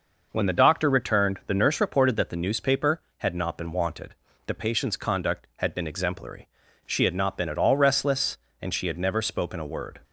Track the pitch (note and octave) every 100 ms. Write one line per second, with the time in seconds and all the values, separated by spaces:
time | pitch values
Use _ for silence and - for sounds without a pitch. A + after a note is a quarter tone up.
0 | _ _ _ A2 G2 F2+ C3+ D#3 D3+ C3
1 | - G#2+ G2+ G2 - G2 A#2+ - G#3 C#3
2 | C3 G#2+ F2+ E2+ F2+ A2 - C3+ D3 E3
3 | _ _ G2+ F2 E2+ - E2+ E2+ E2+ -
4 | - - _ _ - G2 A2 A#2 B2+ -
5 | - F#2+ F2 F2 _ _ F#2 F2 E2 E2+
6 | F2+ F2 A#1 G1+ - _ _ _ - -
7 | G#2 F2+ G2 - E2+ D#2 F#2+ C#3+ C#3 -
8 | D3 C3+ - - _ _ F#2+ - F2+ D#2+
9 | F#2 G#2 - - F2 F2 D2+ D2+ A1 G1+
10 | _